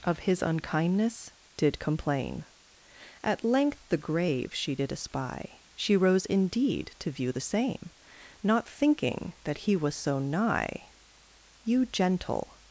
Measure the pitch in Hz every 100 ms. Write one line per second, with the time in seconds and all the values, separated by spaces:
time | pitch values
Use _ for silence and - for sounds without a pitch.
0 | - 165 - 185 - 160 - 156 170 190
1 | 226 - - - - - 151 - - 156
2 | - 139 64 - 160 - - - - -
3 | - - 220 196 226 254 285 - - 160
4 | - 160 180 131 - - - 135 135 139
5 | - 143 127 - - - - - - 196
6 | 185 190 - 196 185 233 262 78 - -
7 | 165 131 127 127 - 208 254 - - -
8 | - - - - 196 226 - - 294 302
9 | - - - - - 147 - 190 147 -
10 | 151 139 139 160 226 - - - - -
11 | - - - - - - 220 247 247 -
12 | 185 185 - 50 - - -